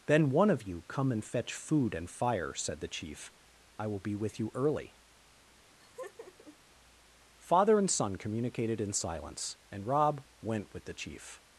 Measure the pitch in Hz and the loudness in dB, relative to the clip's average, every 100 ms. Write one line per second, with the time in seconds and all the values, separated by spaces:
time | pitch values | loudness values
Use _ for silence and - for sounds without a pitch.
0 | - 151 147 143 208 175 101 85 - - | 6 6 6 6 6 4 0 -8 -6 0
1 | 135 113 - 123 - - - 156 117 82 | 2 0 -2 -4 -4 -8 0 2 2 0
2 | 87 - 123 107 73 - - 73 73 - | -8 -2 0 0 -2 -4 -6 -4 -6 -8
3 | 76 73 - - - - - - 107 101 | -10 -12 -16 -20 -20 -20 -20 -6 -4 -4
4 | 107 104 107 - 110 127 143 113 - - | -4 -2 -4 -2 -4 0 0 0 -8 -18
5 | - - - - - - - - - - | -20 -20 -20 -20 -20 -20 -20 -20 -20 -14
6 | 381 - - - - 294 - - - - | -14 -14 -20 -20 -20 -20 -20 -20 -20 -20
7 | - - - - - 175 208 214 190 - | -20 -20 -20 -20 2 4 6 6 4 2
8 | 107 92 107 110 120 120 113 113 101 104 | 0 -2 -4 -2 -2 -2 -2 0 -2 -2
9 | 98 80 73 - - - - 101 101 143 | -4 -6 -8 -8 -10 -10 -12 -8 0 4
10 | 151 143 - - 104 110 92 - - 82 | 4 2 -12 -8 -2 -2 -4 -12 -12 -10
11 | - 71 - - _ | -10 -12 -16 -20 _